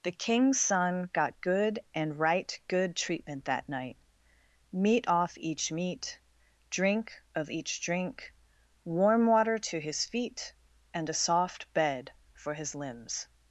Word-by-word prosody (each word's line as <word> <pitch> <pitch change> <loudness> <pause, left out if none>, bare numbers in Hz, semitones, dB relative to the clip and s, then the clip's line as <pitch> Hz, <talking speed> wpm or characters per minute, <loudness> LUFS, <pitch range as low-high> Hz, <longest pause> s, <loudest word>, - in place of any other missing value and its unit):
The 180 - -1
king's 245 +9 +4
son 180 -2 +3
got 155 -3 0
good 205 +5 +1
and 155 -2 -3
right 160 +4 +1
good 185 -2 +1
treatment 150 -6 -3
that 135 0 -2
night. 130 -3 -6 0.7
Meat 215 +6 +3
off 175 0 +3
each 160 -1 -2
meat, 175 0 -5 0.5
drink 200 +5 0
of 155 -2 -3
each 160 - -4
drink, 180 +1 -3 0.5
warm 205 +7 +5
water 225 0 +5
to 175 -6 -3
his 155 -1 -1
feet, 235 - -5 0.4
and 165 -2 -3
a - - -2
soft 175 +2 +2
bed 140 -6 0 0.2
for 150 0 -7
his 150 -2 -5
limbs. 130 - -7
175 Hz, 140 wpm, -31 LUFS, 155-195 Hz, 0.7 s, warm